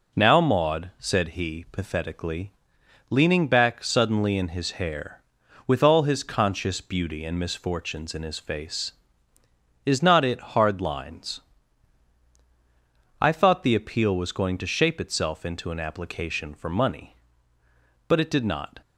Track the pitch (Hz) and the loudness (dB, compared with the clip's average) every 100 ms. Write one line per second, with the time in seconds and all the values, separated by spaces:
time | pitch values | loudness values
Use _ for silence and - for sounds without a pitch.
0 | _ - 107 156 160 95 80 80 90 _ | _ 4 6 6 6 2 0 -4 -8 _
1 | - 98 85 90 82 80 - - 92 87 | -2 0 0 -4 -6 -6 -10 -10 -4 -4
2 | 82 78 85 80 101 _ _ _ _ _ | -6 -8 -6 -6 -8 _ _ _ _ _
3 | _ 123 165 180 147 123 120 - - 127 | _ 2 4 4 4 4 4 0 -2 2
4 | 113 107 104 98 90 87 85 - 87 73 | 2 2 0 0 -2 -6 -8 -6 -6 -6
5 | - - _ _ _ - - 127 147 160 | -12 -16 _ _ _ -12 -2 4 6 4
6 | 147 135 - - 101 92 98 90 - 92 | 2 -2 -4 0 0 0 -4 -6 -4 -4
7 | 85 78 80 87 87 - 92 85 - 78 | -4 -4 -6 -4 -4 -6 -6 -6 -6 -10
8 | 80 80 80 - - 78 80 - - _ | -10 -10 -10 -10 -8 -8 -8 -10 -10 _
9 | _ _ _ _ _ _ _ _ - 135 | _ _ _ _ _ _ _ _ -2 2
10 | 180 170 131 117 - 120 107 95 87 69 | 6 6 4 -4 -2 2 4 2 -4 -4
11 | 69 82 - - _ _ _ _ _ _ | -10 -14 -14 -14 _ _ _ _ _ _
12 | _ _ _ _ _ _ _ _ _ _ | _ _ _ _ _ _ _ _ _ _
13 | _ _ 151 160 190 180 135 107 - 120 | _ _ 0 4 4 4 2 0 0 0
14 | 107 92 90 - 92 90 87 - 160 160 | 0 0 -4 -2 -2 -2 -4 0 0 0
15 | 87 - 82 78 87 85 87 82 78 85 | -8 -4 -4 -4 -8 -8 -8 -6 -8 -8
16 | 87 - 82 - 78 76 85 90 127 82 | -10 -8 -6 -6 -10 -10 -6 -2 -2 -4
17 | - _ _ _ _ _ _ _ _ _ | -18 _ _ _ _ _ _ _ _ _
18 | _ 160 160 147 110 73 - - _ | _ 0 2 0 0 -4 -8 -16 _